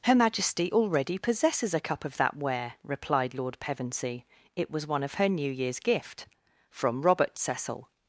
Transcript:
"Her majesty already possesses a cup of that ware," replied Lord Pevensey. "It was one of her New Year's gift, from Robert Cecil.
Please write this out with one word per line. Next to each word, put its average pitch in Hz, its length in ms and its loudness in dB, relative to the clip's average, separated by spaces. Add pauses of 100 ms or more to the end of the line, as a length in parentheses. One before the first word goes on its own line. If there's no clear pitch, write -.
"Her 254 100 8
majesty 220 560 2
already 180 480 2
possesses 233 560 0
a 156 40 2
cup - 260 -4
of 139 120 -6
that 135 180 2
ware," 127 380 -4 (100)
replied 135 520 -2
Lord 127 240 -6
Pevensey. 123 680 -6 (300)
"It - 160 -4
was 151 160 -4
one 143 160 0
of 139 120 -6
her 196 140 2
New 147 220 0
Year's 127 280 -2
gift, - 460 -2 (440)
from 127 320 0
Robert 180 360 4
Cecil. - 520 -6 (180)